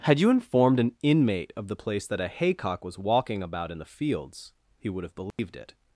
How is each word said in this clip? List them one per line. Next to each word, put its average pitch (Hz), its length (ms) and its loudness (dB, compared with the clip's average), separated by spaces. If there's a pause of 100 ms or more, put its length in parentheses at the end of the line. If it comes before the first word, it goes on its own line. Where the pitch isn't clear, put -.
Had 147 140 6
you 208 120 6
informed 131 480 4
an 120 140 2 (100)
inmate 135 520 2
of 104 120 -8
the 101 80 -6
place 104 320 -6
that 101 120 -4
a 90 80 -4
haycock 170 560 -4
was 92 140 -12
walking 104 460 -2
about 85 260 -8
in 85 80 -10
the 76 80 -12
fields, 95 640 -6 (280)
he 110 100 -8
would 92 140 -6
have 82 100 -12
believed 95 420 -8
it. 62 200 -18 (200)